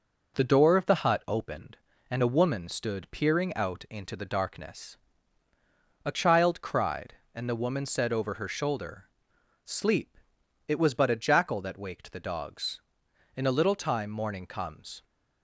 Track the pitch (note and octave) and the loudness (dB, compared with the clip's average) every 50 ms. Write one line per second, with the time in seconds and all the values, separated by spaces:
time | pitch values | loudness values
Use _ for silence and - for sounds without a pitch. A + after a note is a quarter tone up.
0 | _ _ _ _ _ _ _ - C3 B2 C#3 C3+ D3+ D#3+ F3+ F#3+ - - F#3 - | _ _ _ _ _ _ _ -2 2 4 6 8 8 8 6 4 4 4 2 4
1 | - B2+ G#2+ - _ - G#2 A2+ - - D2+ C#2+ - - - _ _ _ _ _ | 4 2 2 2 _ -2 -2 -2 -2 -6 -12 -12 -12 -18 -20 _ _ _ _ _
2 | _ _ B2 B2+ B2 A#2+ B2 D3+ F3+ F3 B2+ F#2+ E2+ E2+ - - - A2+ G2+ F#2+ | _ _ 0 0 0 2 4 4 4 4 2 -4 -6 -8 -8 -6 -4 -4 -6 -6
3 | - _ - - D3 D3+ D#3 E3+ F#3 F#3 - - G#2 F#2 F2+ F#2+ - _ A2+ G#2+ | -8 _ -6 0 0 2 2 2 0 -2 -2 -2 -2 -4 -4 -8 -14 _ -12 -12
4 | F#2+ - A2+ F#2 G2+ F#2+ - G2 F#2+ F#2 - - - - G2 - - - - _ | -10 -10 -8 -10 -6 -2 -2 -2 -2 -2 -6 -12 -14 -14 -14 -16 -18 -18 -20 _
5 | _ _ _ _ _ _ _ _ _ _ _ _ _ _ _ _ _ _ _ _ | _ _ _ _ _ _ _ _ _ _ _ _ _ _ _ _ _ _ _ _
6 | _ C#3+ - - - F3+ E3 E3+ F3 F3 E3+ - - - - C3 G#2 E2+ C#2+ C#2 | _ -6 -6 2 4 6 6 6 6 4 2 -2 -8 -2 0 0 0 0 -2 -6
7 | - - - _ _ _ _ A#2+ A#2+ B2 A#2+ A2+ A#2 B2 C3+ C#3 C#3 - - - | -8 -12 -20 _ _ _ _ -6 -4 -4 -2 -2 -2 -2 -2 -4 -4 -4 -2 -2
8 | B2 A#2 A#2 A2+ G#2 G#2 G2 - G#2+ F#2+ - - D3 D3 C#3+ A2+ F#2 E2 - G2 | 0 0 0 0 -2 -2 -4 -6 -6 -8 -4 -2 -2 -2 -2 -4 -6 -10 -12 -14
9 | - _ _ _ _ _ _ _ _ _ _ _ _ - - - - G#3 A3+ C#3+ | -20 _ _ _ _ _ _ _ _ _ _ _ _ -10 -8 0 2 2 2 2
10 | - _ _ - _ _ _ _ _ _ _ _ _ - D3+ D#3 E3 D3+ B2 - | 0 _ _ -20 _ _ _ _ _ _ _ _ _ -4 0 2 2 2 4 4
11 | C#3 B2 A#2+ A2 - - D3 D#3+ F3+ - A#2+ G2+ F#2 F#2+ F#2 F#2 G2+ F#2+ F2+ - | 2 2 2 0 2 4 4 4 4 0 -4 -4 -4 -6 -8 -6 -8 -8 -8 -10
12 | - - - F#2 - G2 F2 E2 C#2+ - - - - - - - _ _ _ _ | -14 -14 -14 -8 -6 -6 -6 -4 -6 -8 -10 -10 -10 -10 -10 -12 _ _ _ _
13 | _ _ _ _ _ _ _ C3 C3+ C3+ B2+ C#3 E3 F#3+ G3+ G3+ - D#3 B2+ A2+ | _ _ _ _ _ _ _ -2 0 2 2 4 2 2 2 0 -2 -2 -2 -2
14 | G#2 G#2 G#2+ A2 A2 G#2+ G2+ F#2 F2+ - - G#2+ F#2 D#2+ D#2 - - - - - | -2 -4 -4 -4 -4 -4 -4 -6 -10 -8 -6 -6 -6 -6 -8 -14 -18 -18 -18 -18
15 | _ _ _ _ _ _ _ _ | _ _ _ _ _ _ _ _